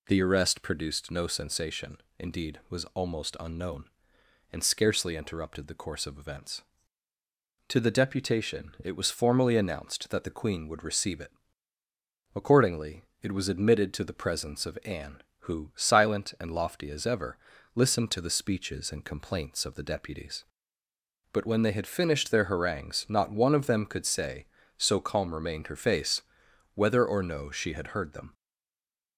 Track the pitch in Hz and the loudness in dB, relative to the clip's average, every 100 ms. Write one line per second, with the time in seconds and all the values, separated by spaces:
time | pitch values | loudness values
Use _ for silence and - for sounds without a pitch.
0 | - 98 92 95 90 - - 80 78 - | 4 4 6 4 4 0 -4 -4 -2 -6
1 | - 87 85 - 73 - 80 - - - | -4 -4 -2 -4 -4 -4 -4 -6 -10 -16
2 | _ _ 90 87 80 - _ 87 78 - | _ _ -8 -6 -6 -10 _ -8 -6 -6
3 | 92 80 71 - 82 82 90 71 - _ | -4 -4 -8 -8 -10 -6 -6 -8 -14 _
4 | _ _ _ _ _ 85 - - 107 - | _ _ _ _ _ -2 0 4 4 4
5 | 90 78 76 82 78 - 71 - - 73 | -2 -4 -6 -8 -8 -10 -12 -12 -10 -6
6 | - 71 71 69 - - _ _ _ _ | -8 -8 -12 -12 -10 -12 _ _ _ _
7 | _ _ _ _ _ _ _ 131 113 107 | _ _ _ _ _ _ _ 2 4 4
8 | 131 135 - 113 - - 80 - - 87 | 4 2 0 0 0 -8 -12 -10 -6 -2
9 | 95 - 120 127 127 113 95 80 - - | -2 4 4 6 6 4 2 -2 -6 -10
10 | - 98 95 - 113 90 78 80 - - | -4 -4 -4 -4 -2 -2 -6 -8 -4 -2
11 | 101 78 - _ _ _ _ _ _ _ | -2 -4 -10 _ _ _ _ _ _ _
12 | _ _ _ 101 - 143 104 82 76 90 | _ _ _ -10 8 8 8 2 -8 -12
13 | _ _ 101 98 95 90 107 113 95 - | _ _ -4 -2 -2 2 6 6 4 -2
14 | 87 - 95 82 78 73 82 - - 87 | -6 -4 -2 -2 -6 -6 -8 -8 -8 -8
15 | 73 69 - _ - 85 78 - - 107 | -8 -14 -20 _ -6 -6 -6 -4 6 6
16 | 107 104 - - 85 82 85 - 73 76 | 6 2 -6 -10 -6 -2 -4 -4 -10 -4
17 | 113 123 62 - - - _ - 131 - | -2 -2 -6 -12 -20 -20 _ 2 4 4
18 | 113 - 82 - - 92 - 71 - 76 | 0 -2 -2 -2 0 -2 -4 -8 -6 -8
19 | - 73 - 95 73 - - - 73 76 | -8 -10 -4 -4 -4 -6 -6 -6 -6 -6
20 | - 69 69 - _ _ _ _ _ _ | -6 -12 -10 -12 _ _ _ _ _ _
21 | _ _ _ 110 110 113 113 101 95 - | _ _ _ -2 2 2 2 2 -4 0
22 | 170 143 - 113 98 90 87 73 76 - | 2 2 4 2 4 2 0 -2 -4 -6
23 | - 104 95 104 127 147 131 110 104 - | 0 0 2 2 4 4 4 0 0 -4
24 | - - 67 - - _ _ _ - 98 | -2 -2 -4 -8 -16 _ _ _ 2 2
25 | - 107 90 80 82 78 76 76 120 87 | 2 0 0 -2 -4 -4 -8 -2 2 2
26 | - - _ _ _ _ _ - 104 123 | 0 -4 _ _ _ _ _ 2 4 4
27 | 120 101 90 73 71 - 87 78 73 107 | 4 2 -2 -6 -6 -6 -6 -6 -6 -6
28 | 80 - 65 _ _ _ _ _ _ _ | -6 -8 -14 _ _ _ _ _ _ _
29 | _ | _